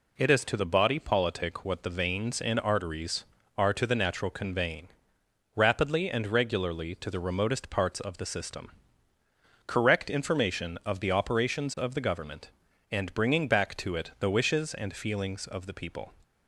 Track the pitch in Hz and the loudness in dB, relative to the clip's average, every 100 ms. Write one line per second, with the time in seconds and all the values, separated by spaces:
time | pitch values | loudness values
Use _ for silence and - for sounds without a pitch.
0 | _ - 135 139 - 107 90 95 110 147 | _ -2 4 4 2 -2 4 4 4 2
1 | - 104 87 - 85 - 95 90 95 90 | 2 4 4 0 -6 -4 -4 -4 -4 -2
2 | 90 95 113 - - 113 107 104 87 78 | -2 -2 -4 -2 0 0 2 0 0 -6
3 | 82 - - _ _ - 101 104 117 120 | -6 -6 -8 _ _ 0 0 2 0 2
4 | 92 - 95 - 98 92 87 80 85 _ | 0 0 -6 -4 -4 -2 -4 -6 -14 _
5 | _ _ _ _ _ - 110 113 143 160 | _ _ _ _ _ 4 4 4 4 2
6 | 190 120 107 117 120 107 90 82 82 90 | 2 -2 2 2 2 0 0 -2 -6 -6
7 | 107 92 90 92 110 131 - - 90 - | -6 -4 -2 0 0 -2 -2 0 0 -2
8 | 101 87 92 90 - - - - _ _ | -10 -8 -8 -6 -8 -12 -14 -20 _ _
9 | _ _ _ _ _ _ - 123 120 160 | _ _ _ _ _ _ 0 4 6 4
10 | - 143 - 156 104 - 85 85 110 95 | 2 -4 0 2 2 0 -6 -6 -4 -2
11 | 98 95 - 117 123 - 143 - 123 139 | 2 2 2 0 0 -2 -4 -4 -4 -2
12 | 113 87 73 73 - _ _ _ _ 104 | -2 -2 -6 -12 -16 _ _ _ _ -4
13 | 92 - 113 156 147 107 98 - 98 82 | -2 0 2 2 4 2 2 -4 -4 -4
14 | - - 101 104 - 156 156 - 101 - | -6 -2 0 2 2 0 -2 -6 -8 -6
15 | 107 104 98 92 - 95 95 - 85 - | -6 -4 -4 -6 -8 -8 -10 -10 -8 -8
16 | - - _ _ | -12 -18 _ _